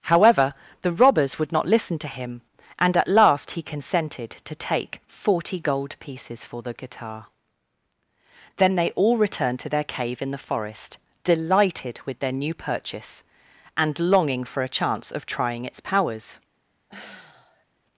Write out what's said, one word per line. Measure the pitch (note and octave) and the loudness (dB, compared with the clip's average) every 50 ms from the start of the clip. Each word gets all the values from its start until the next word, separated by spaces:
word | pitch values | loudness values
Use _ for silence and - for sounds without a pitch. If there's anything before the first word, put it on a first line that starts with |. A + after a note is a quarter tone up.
However, | - - E3+ E3+ G3 A3+ A3 D3 C3+ C#3 - - - - - _ | 2 4 6 8 8 8 8 6 2 2 0 -8 -20 -20 -20 _
the | - F3+ | -4 -4
robbers | E3+ E3 B3 C4+ A3+ D#3+ C#3 C#3 - | 4 6 6 6 6 4 2 0 0
would | - D#3 - | -4 -4 0
not | E3 D#3 - | 0 0 2
listen | E3 G#3 A3+ - - F3 D3+ | 4 2 2 2 0 -4 -6
to | - | -6
him, | C#3 - B2+ B2+ B2 A#2+ A#2+ _ _ _ _ _ - - - | -10 -8 -8 -8 -8 -10 -12 _ _ _ _ _ -20 -4 0
and | F3 F3+ F3 | 0 2 4
at | F3 - - F#3+ A3 | 2 2 4 6 6
last | G#3+ F3 C#3+ C#3+ - - | 8 8 6 4 -2 -6
he | - E3+ | -6 -8
consented | D#3 - D#3 D3 C3+ - - E3+ D#3+ D3+ - - A#2 A2+ | -8 -6 -8 -6 -4 0 0 -2 0 -2 -6 -8 -8 -12
to | - - _ - - | -12 -16 _ -14 -10
take | _ - - E3 C3 - - - - _ | _ -4 -2 -2 -2 -2 -6 -14 -20 _
forty | _ - - - A3 F#3+ E3+ E3 - F#3+ F3 | _ -20 -2 0 2 2 2 0 -4 -6 -2
gold | D#3 D#3 C#3 C#3 C#3 C#3 - _ | -2 -2 -2 -2 -4 -6 -12 _
pieces | - - C3 B2 - - A#2+ A2+ - | -14 -14 -12 -12 -10 -12 -10 -12 -10
for | - - A#2+ | -10 -12 -8
the | A2+ A#2+ A#2 | -8 -8 -8
guitar. | - - B2+ - - A#2+ A2 A2 A2 A2 _ _ _ _ _ _ _ _ _ _ _ _ _ _ _ _ _ _ _ _ _ _ - - - _ | -8 -12 -14 -12 -12 -10 -10 -10 -12 -14 _ _ _ _ _ _ _ _ _ _ _ _ _ _ _ _ _ _ _ _ _ _ -20 -20 -20 _
Then | - F#3+ F#3 F#3+ | 2 4 4 4
they | F3+ E3+ F3 | 2 0 0
all | - - F#3+ A3+ A#3+ | 2 2 2 4 4
returned | A3+ G#3+ G3 - - D3+ B2 B2 B2+ | 4 2 0 0 -2 -2 -2 -2 -4
to | - C#3 | -4 -2
their | C#3+ D3 D3 | -2 -2 -2
cave | - - - B2 A#2+ B2 - | -4 -6 -6 -4 -4 -4 -6
in | C#3 C3+ | -6 -6
the | C#3 C3+ - | -6 -8 -6
forest, | - C#3+ A#2+ G#2+ G#2 G#2+ - - - - _ _ _ _ _ _ | -4 -4 -4 -4 -6 -8 -10 -12 -12 -14 _ _ _ _ _ _
delighted | F3+ E3+ E3 D#3+ D#3+ F#3 G3+ G#3 F#3+ - - - B2+ A2+ - - | 2 2 2 2 2 4 4 4 2 0 -6 -8 -8 -10 -8 -10
with | - B2+ _ | -10 -6 _
their | C#3+ C3 | -4 -4
new | C3 C3+ C#3+ D#3 E3 | -2 -2 -4 -4 -6
purchase, | - - - B2 - _ - - G#2+ - - - - _ _ _ _ _ _ _ _ _ - _ | -6 -4 -4 -4 -4 _ -8 -10 -8 -8 -10 -10 -10 _ _ _ _ _ _ _ _ _ -8 _
and | - D#3 D#3 C#3+ - | -2 0 0 0 0
longing | E3+ F3 G3 F#3+ E3 C#3+ C3 B2 B2+ | 2 4 4 4 4 2 -2 -2 -4
for | - - C#3 C3 | -4 -4 -4 -4
a | C3 | -2
chance | - - F3 C#3 A2+ A2 - - | -2 -2 0 0 -2 -2 -4 -6
of | - - - | -8 -8 -8
trying | - - - B2+ A#2+ A#2+ A#2+ A#2+ | -6 -4 -2 -2 -2 -2 -4 -8
its | - - - | -8 -8 -10
powers. | _ - F#3 G3+ F3+ B2+ A2+ A2 - - - - _ _ _ _ _ _ _ _ _ _ - - - - - - - - _ _ _ _ _ _ _ _ _ _ _ _ _ | _ 0 0 0 0 0 -2 -2 -4 -4 -4 -8 _ _ _ _ _ _ _ _ _ _ -20 -20 -18 -18 -20 -20 -20 -20 _ _ _ _ _ _ _ _ _ _ _ _ _